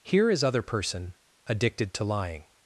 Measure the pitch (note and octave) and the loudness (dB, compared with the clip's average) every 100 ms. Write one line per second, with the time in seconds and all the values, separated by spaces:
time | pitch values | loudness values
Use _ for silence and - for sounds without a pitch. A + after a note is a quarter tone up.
0 | - F#3 A3+ F3 C3+ B2 - A2 F#2 F#2 | 2 4 4 4 2 0 0 -2 -2 -6
1 | F2+ - _ _ - G#2+ A#2 - G#2 - | -10 -14 _ _ -4 0 0 0 -4 -2
2 | G#2 G#2 F2+ D#2+ - _ | -2 -2 -2 -8 -16 _